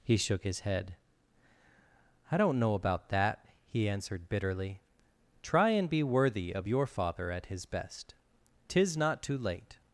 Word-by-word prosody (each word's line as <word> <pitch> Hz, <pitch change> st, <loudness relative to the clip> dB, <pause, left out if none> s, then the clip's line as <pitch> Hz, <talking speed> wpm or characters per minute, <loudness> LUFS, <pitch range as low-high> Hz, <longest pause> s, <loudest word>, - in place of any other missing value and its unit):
He 115 Hz, -, +4 dB
shook 95 Hz, 0 st, 0 dB
his 95 Hz, -2 st, -3 dB
head. 95 Hz, -2 st, -3 dB, 1.4 s
'I 165 Hz, -, +3 dB
don't 185 Hz, -12 st, +4 dB
know 110 Hz, -2 st, +3 dB
about 95 Hz, -3 st, -1 dB
that!' 100 Hz, +2 st, +1 dB, 0.2 s
he 110 Hz, -3 st, 0 dB
answered 100 Hz, -3 st, -6 dB
bitterly. 95 Hz, -1 st, -3 dB, 0.6 s
'Try 215 Hz, -, +5 dB
and 205 Hz, -5 st, +2 dB
be 155 Hz, -2 st, +2 dB
worthy 125 Hz, -9 st, +2 dB
of 95 Hz, +1 st, -5 dB
your 135 Hz, +5 st, +2 dB
father 90 Hz, -5 st, -3 dB
at 90 Hz, +1 st, -6 dB
his 95 Hz, -1 st, -8 dB
best. -, -, -8 dB, 0.5 s
'Tis 180 Hz, -2 st, +4 dB
not 155 Hz, 0 st, +1 dB
too 140 Hz, -1 st, -2 dB
late.' 100 Hz, -8 st, -6 dB
100 Hz, 155 wpm, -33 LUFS, 95-135 Hz, 1.4 s, Try